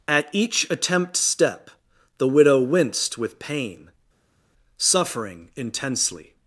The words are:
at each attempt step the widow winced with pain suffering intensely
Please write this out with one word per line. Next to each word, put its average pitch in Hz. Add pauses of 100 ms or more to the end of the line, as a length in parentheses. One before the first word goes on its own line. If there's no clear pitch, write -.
at 147
each 220
attempt 180
step - (480)
the 131
widow 143
winced 127
with 113
pain 110 (880)
suffering 104
intensely 117 (140)